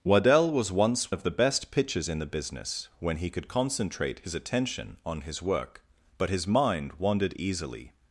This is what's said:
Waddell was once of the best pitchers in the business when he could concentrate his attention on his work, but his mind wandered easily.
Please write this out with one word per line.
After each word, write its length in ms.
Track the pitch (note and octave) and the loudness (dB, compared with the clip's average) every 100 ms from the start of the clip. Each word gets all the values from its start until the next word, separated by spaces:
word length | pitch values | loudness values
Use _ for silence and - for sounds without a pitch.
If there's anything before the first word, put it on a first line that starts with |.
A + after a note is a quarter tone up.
Waddell 460 | F2+ G2+ A#2 D3+ E3 | 6 6 8 6 4
was 220 | C#3+ G2+ | 0 0
once 420 | F#2 A2 A#2+ - | 2 2 2 -2
of 140 | F#2 | -2
the 60 | F2+ | -2
best 380 | E2 B2+ C3+ - | 2 2 2 -2
pitchers 380 | - C3+ F2+ D#2+ | -2 0 -2 -2
in 120 | D#2 | -4
the 80 | D2 | -2
business 600 | D#2 D2 C2 A1 - - _ | -4 -6 -8 -8 -10 -12 _
when 160 | E2+ D#2+ | -2 -2
he 120 | F2 | -2
could 200 | G2+ - | -4 -4
concentrate 720 | B2 C3+ - F#2+ - C#2 - | -2 -2 -2 -4 -2 -4 -4
his 120 | F#2 | -6
attention 640 | E2 - A#2+ B2+ - G#1+ - | -8 -2 -2 -2 -6 -10 -12
on 180 | E2 D#2 | -8 -8
his 200 | D2 D2+ | -8 -6
work, 400 | F2+ E2+ A#1+ - _ _ _ _ | 0 0 -2 -14 _ _ _ _
but 100 | F2 | 0
his 160 | F#2+ | 0
mind 460 | F2+ A#2+ C3 E2+ C#2 D2 | 2 2 2 0 -6 -2
wandered 340 | G2 G2+ G2 - | 0 2 0 -2
easily. 540 | F#2 F2+ D2 A#1 A#1+ _ _ | -4 -4 -6 -10 -14 _ _